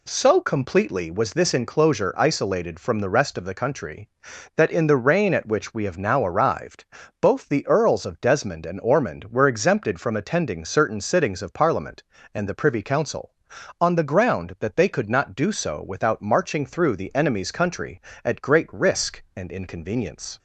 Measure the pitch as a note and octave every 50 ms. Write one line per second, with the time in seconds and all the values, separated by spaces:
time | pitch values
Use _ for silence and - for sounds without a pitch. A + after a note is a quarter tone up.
0 | _ - - - - B3+ F4+ F#4 - - - C#3+ C3 - - F#3+ G#3+ - - F#2
1 | F2 D#2+ E2 G2+ A2+ G2+ - D#3+ F3+ E3+ - C3 A#2 - - D#3 D3+ D#3+ C3+ G#2+
2 | G2+ F2+ - - A#2+ D#3 D#3+ - B2 G2 F#2+ F2+ E2+ F2 E2 D#2+ - - A2+ G#2+
3 | G2+ F#2 F#2+ A#2+ C#3+ - - A#2+ F2+ F#2+ F#2+ - B2 C#3 C#3 - - D2+ D#2 -
4 | G#2+ _ _ _ _ - - - - - _ - D#3+ - - F3 D#3+ D3+ D3 C3
5 | A#2 C3+ D#3 G3 G#3+ G3 D3 A2 - - A2 G2+ - - - A2+ G#2 G2 D#2+ F#2
6 | F#2+ G#2 B2+ C#3 A2+ F2+ E2+ G2+ B2+ B2 E2+ - - - - - - _ - -
7 | - - _ _ - F#3 B3+ E3+ - _ D3+ C#3 - - D3+ G3+ A#3 G3 B2 G2+
8 | - G#2 E2+ _ - A#2+ D3 C#3+ - G#2 E2+ D#2+ D#2+ D#2+ F#2 F#2+ - A2 C3+ D#3+
9 | B2 F2 D2 C#2 - G#2+ A2+ B2 C#3 C#3 A#2+ G#2+ G#2 E3+ G3+ G#3+ - A#2 F#2 -
10 | - B2 A2 G#2+ G2+ - - F3 E3 B2 F#2 E2 E2+ - - D3+ D3+ F#2+ G#2+ G#2
11 | - - - F3+ D3+ G#2+ F#2+ F#2 G2+ F2+ _ - D3 E3 D#3 G2 D2+ B1 - -
12 | _ _ _ - - - _ G#2+ G#2 F#2+ F#2+ - - D3+ A#2+ A2 G2+ - C3+ D3+
13 | D#3 - - C2+ - _ _ _ _ _ - - - - - _ E3+ F3 F3+ E3+
14 | D#3+ C3+ D3 F#3 A#3+ A#3+ D3 F#2+ E2 F2 F#2+ _ - G#2+ - - F3 G3+ - C#3
15 | A2+ G2+ A#2 C3+ - - G2+ - D3 G#3 G3+ - - F2+ D2+ D#2 F2 F2 F#2+ F2+
16 | - A2+ A2 - - G#2 A#2 F3 F#3+ - - D#3 C#3 - - D#3+ F3 D3 G#2 E2+
17 | F#2+ - - C3+ D#3 D#3 A#2 G2 F2+ - - - F3 F3+ E3+ - - A#2+ G2 -
18 | _ - - - _ A#2+ A2+ - - B2+ C#3+ D#3+ C3+ - - G2 D3 F#3+ - -
19 | - - - - - _ _ G#2 F#2 E2+ E2 G2 F#2 - - F2 D#2 F2+ G#2+ B2+
20 | G#2+ D#2+ - - - - - _